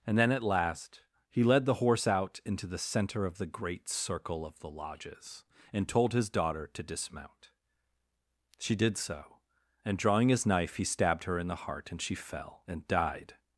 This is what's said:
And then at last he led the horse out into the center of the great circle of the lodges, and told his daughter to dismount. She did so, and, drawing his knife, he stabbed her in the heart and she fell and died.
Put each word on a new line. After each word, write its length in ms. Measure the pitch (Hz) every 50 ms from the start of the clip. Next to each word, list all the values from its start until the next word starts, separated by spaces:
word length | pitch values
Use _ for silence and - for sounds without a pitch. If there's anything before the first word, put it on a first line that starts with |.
| _
And 120 | - 104
then 140 | 113 117 120
at 120 | 131 131 113
last 580 | 104 98 90 85 85 82 - - - - - _ _ _ _ _ _
he 140 | - 120 117
led 220 | 120 127 139 127
the 100 | 135 127
horse 320 | - 127 120 117 110 -
out 320 | 117 98 92 95 92 - - _
into 220 | - 101 92 -
the 100 | 87 90
center 480 | 90 - - - 117 101 95 - 107 98
of 120 | 90 87
the 80 | 98 92
great 420 | 80 - - 107 87 90 - _
circle 580 | - - - - - 92 82 _ - 85 80 80
of 140 | 76 - _
the 100 | - 78
lodges, 760 | 76 76 76 78 78 76 - - - - - - - - _ _ _ - - -
and 160 | - 104 95
told 240 | - - 120 120 117
his 180 | 117 120 113 98
daughter 380 | - 104 82 80 78 78 76 - _
to 80 | -
dismount. 720 | 85 - 82 - - - 80 73 71 - _ _ - _ _ _ _ _ _ _ _ _ _ _ _ _ _ _ _ _ _ _ _ _ _
She 180 | _ - - 117
did 220 | 95 113 113 98
so, 400 | - - - 80 73 - - - _ _ _ _ _ _ _ _ _ _
and, 140 | 110 98 90
drawing 320 | - 107 101 107 120 127
his 160 | 127 117 -
knife, 300 | 104 95 87 85 80 -
he 80 | - 98
stabbed 400 | - - - 101 87 85 78 -
her 140 | 92 90 87
in 100 | 87 87
the 60 | 87
heart 360 | - - - 71 73 - -
and 100 | 85 82
she 140 | - - 92
fell 480 | - - - - 78 73 - - - _
and 220 | - 87 80 - -
died. 460 | 95 87 82 76 67 67 - - - _ _ _ _